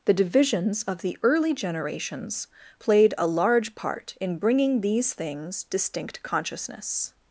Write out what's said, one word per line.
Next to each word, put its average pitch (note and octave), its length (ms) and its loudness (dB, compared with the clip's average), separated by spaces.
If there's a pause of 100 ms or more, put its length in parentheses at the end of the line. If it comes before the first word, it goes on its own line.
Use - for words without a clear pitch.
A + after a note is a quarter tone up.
The G3 80 6
divisions G3 680 2
of F#3 180 -4
the F#3 200 -4
early D#4 320 2
generations D#3 920 -6 (320)
played G#3+ 380 6
a F3 100 0
large G#3+ 480 2
part - 460 -8
in F3+ 180 -2
bringing C4 420 2
these G#3+ 340 0
things D#3 500 -8
distinct - 580 -6
consciousness. - 920 -6 (160)